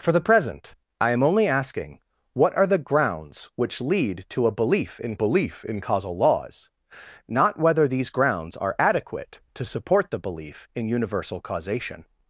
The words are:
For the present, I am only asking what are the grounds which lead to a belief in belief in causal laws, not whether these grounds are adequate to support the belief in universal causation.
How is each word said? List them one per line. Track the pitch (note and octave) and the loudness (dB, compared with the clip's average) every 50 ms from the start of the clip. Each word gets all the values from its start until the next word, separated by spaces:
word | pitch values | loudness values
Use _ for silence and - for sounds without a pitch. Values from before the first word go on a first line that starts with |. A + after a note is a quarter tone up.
For | - E3+ | 2 2
the | D#3+ E3+ | 2 2
present, | E3+ - A3+ A3 D#3 A2 D2 C#2 - - - _ _ _ _ _ | 4 6 4 4 4 0 -8 -10 -16 -20 -20 _ _ _ _ _
I | A2 A#2 | 0 2
am | A#2+ A#2+ | 4 4
only | C3+ D3+ F#3 A3 A3 | 4 4 4 2 2
asking | F3 C3 C3+ C3+ - - G#2+ D#2 D2 C#2+ _ _ _ _ _ _ _ _ | 2 2 0 -2 -4 -6 -8 -8 -8 -12 _ _ _ _ _ _ _ _
what | B2 C#3+ - - | 2 2 4 4
are | - G3 | 2 2
the | F3+ G3 F3 | 4 2 0
grounds | C3+ - C#3 D3+ D3 A2+ F2 D#2+ D#2 D2 - - - - _ | 0 2 2 2 2 2 -2 -4 -10 -12 -14 -14 -16 -12 _
which | - A#2+ A2 - - | -2 -2 -2 -2 -6
lead | B2 C#3 G3 G3+ C#3 G#2 F#2 F2+ - _ | -2 0 0 0 0 -2 -2 -6 -10 _
to | - C3 A#2+ | -2 0 0
a | A2+ | 2
belief | G#2 - A2+ A#2+ F#3 G3+ C3 - - - | 2 2 2 2 2 0 0 -4 -8 -10
in | - A#2+ | -8 -8
belief | G#2+ - A2 G#2 C#3 G3 D#3+ - - - - | -2 0 0 2 2 2 0 0 -6 -10 -8
in | - A2+ G2+ | -6 -6 -6
causal | - - A2 G2 F#2+ F#2+ F2 | -2 0 -2 0 0 -4 -2
laws, | F2+ A#2 D3+ A#2+ D#2 C2 - - - - _ _ _ _ _ - - - - - - _ | 2 4 4 4 2 -2 -10 -16 -18 -20 _ _ _ _ _ -20 -20 -20 -20 -20 -20 _
not | - A2 B2+ D#3+ G#3 - - | -2 2 2 2 2 2 2
whether | D#3+ E3 D#3+ D#3+ D3+ | 2 2 4 4 2
these | C3 C3 C3 B2+ - | 2 2 -2 -4 -2
grounds | - B2+ C3 C3+ G#2+ E2+ D#2+ E2 - | 0 0 2 2 0 -2 -6 -10 -8
are | - G2 G2 F#2 - | -4 -4 -4 0 2
adequate | D3+ F#3+ G3+ D#3 - - - C#2+ C#2 _ - - _ _ _ | 2 2 2 0 -4 -6 -10 -10 -10 _ -18 -20 _ _ _
to | - B2+ | -10 -8
support | - - A2 - - F#3 G3+ F#3+ _ | -6 -6 -8 0 2 2 2 2 _
the | - | -6
belief | G2+ - F#2+ F2 D#2+ D#2 D2+ - - - _ _ | -6 -4 -6 -8 -8 -10 -12 -16 -18 -20 _ _
in | B2 A2+ | -6 -2
universal | A2 A#2 B2 A#2 F#2+ G#2 F#2 E2 - F#2+ F2 | -2 0 -2 -2 -2 -2 -4 -4 -4 -10 -10
causation. | - - G2+ F2 E2 F#2+ G#2+ B2 - - E2+ D#2+ D#2+ _ _ _ _ | -8 -6 -6 -6 -4 -4 -6 -6 -6 -10 -12 -14 -18 _ _ _ _